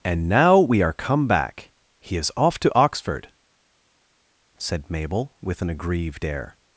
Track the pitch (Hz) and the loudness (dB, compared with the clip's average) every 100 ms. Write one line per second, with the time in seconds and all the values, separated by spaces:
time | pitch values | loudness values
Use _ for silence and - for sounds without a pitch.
0 | 95 85 82 110 170 190 147 110 82 - | -2 -2 2 4 6 6 6 2 2 -2
1 | - 143 131 90 64 - - _ _ _ | -2 0 2 0 0 -10 -20 _ _ _
2 | - 87 78 - 156 - - 117 143 - | -6 -6 -4 0 0 2 0 4 2 0
3 | - 71 - _ _ _ _ _ _ _ | -6 -8 -10 _ _ _ _ _ _ _
4 | _ _ _ _ _ _ - 85 71 80 | _ _ _ _ _ _ -6 -6 -4 -6
5 | 78 98 139 _ 95 87 87 76 82 87 | -4 -4 -4 _ -8 -4 -4 -4 -4 -2
6 | 82 73 78 71 60 _ _ | -4 -6 -6 -6 -10 _ _